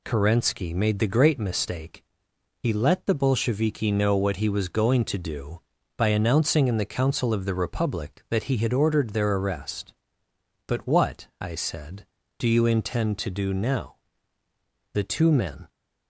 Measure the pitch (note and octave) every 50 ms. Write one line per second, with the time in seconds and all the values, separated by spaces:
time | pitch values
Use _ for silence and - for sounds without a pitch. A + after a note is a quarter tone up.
0 | _ - - A2 G2+ G#2 A2+ B2 - - - - F#2+ E2+ E2 F2+ G#2 A2 G#2+ G2
1 | A2 G2 F#2+ A2+ C3+ D#3+ D3 - G#2+ F#2+ F2 - - - F2 E2 D#2 - - -
2 | _ _ _ _ _ _ _ _ _ _ _ _ - A#2+ G#2 G#2 A2+ C#3+ F#3 -
3 | _ - F3+ C#3 C#3 C3+ C3+ B2+ - B2 G#2+ G2 A2+ A2 - - A2 G#2+ G2+ G2+
4 | G2+ G2+ G2+ G2 G2 G2+ G2 G2 G#2+ G#2+ G2+ G2+ F#2+ F2+ - A2 G#2+ A#2+ C3 B2
5 | A#2 - - F#2+ F2 F2 D2+ C#2 C2+ D2+ E2 - _ _ _ _ _ _ _ -
6 | A#2 G#2+ G#2+ G#2+ G#2+ A#2 B2+ D#3 D3+ - - D#3+ C3+ B2+ A#2 A2 G#2 - - -
7 | C3 C#3 C#3 - - A#2+ A2 G2+ F#2+ G2 F2+ F2+ F2+ F2+ - - E3+ D#3 A2 E2+
8 | D2+ - _ - _ _ A2+ A2+ - - C3 G#2+ A2+ A2+ B2 C3 D3+ D#3+ D3+ D3+
9 | C3 A2 G2+ A2 G#2+ G#2 G2+ F#2+ F#2+ G2 F2 D2+ C#2+ - - - - - _ _
10 | _ _ _ _ _ _ _ _ _ _ _ _ _ - B2 - - B2 C#3+ F3
11 | C#3 D#2 - - - _ _ _ - F2 E2+ - - - - D#2+ D2 D2+ F#2 G#2
12 | - _ _ _ _ _ _ _ - A#2 A2+ A#2 A#2 A#2 A2+ A2+ - - - A#2+
13 | A2 G#2+ G#2 - - G#2 F2+ G2 G2 G2 F#2+ F#2+ G#2 B2+ C#3 G#2+ C#2+ - - _
14 | _ _ _ _ _ _ _ _ _ _ _ _ _ _ _ _ _ _ _ G#2
15 | G2+ - - - D#3+ E3 D#3 B2+ G2 D#2+ C#2 C#2 - - _ _ _ _ _ _
16 | _